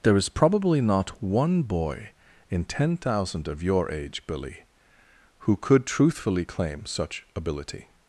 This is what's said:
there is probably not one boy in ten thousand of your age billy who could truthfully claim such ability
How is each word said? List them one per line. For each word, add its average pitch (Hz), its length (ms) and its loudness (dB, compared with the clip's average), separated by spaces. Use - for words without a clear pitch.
there 104 140 6
is 98 120 2
probably 175 520 2
not 98 400 2
one 143 400 2
boy 85 520 -4
in 87 160 -2
ten 165 320 0
thousand 95 500 -4
of 76 140 -6
your 92 300 2
age 71 340 -8
billy 67 400 -10
who 107 160 2
could 131 300 4
truthfully 107 580 0
claim 78 440 -6
such - 500 -8
ability 78 540 -8